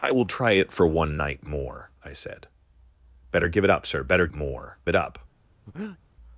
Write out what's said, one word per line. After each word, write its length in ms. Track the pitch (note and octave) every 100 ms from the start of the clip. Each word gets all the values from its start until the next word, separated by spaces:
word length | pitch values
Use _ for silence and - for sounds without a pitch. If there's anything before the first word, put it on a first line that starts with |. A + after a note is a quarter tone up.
"I 100 | C3+
will 140 | C3
try 280 | G#2 - A#2+
it 180 | G2 -
for 160 | - F2
one 320 | D#2+ D#2 D2+
night 280 | D2 C2+
more," 460 | C#2+ D2 B1+ - - _
I 80 | D2
said. 340 | C#2 - - - _ _ _ - _ - - -
"Better 160 | F2 E2+
give 160 | G2+
it 60 | F#2+
up, 140 | F2
sir 200 | - C#2+
better 240 | C2+ F2+ E2+
more 460 | D2+ C#2+ B1+ - - -
it 60 |
up! 240 | F2+ B1+ - - _ _ _ - E3 G#3+ F3+ _ - -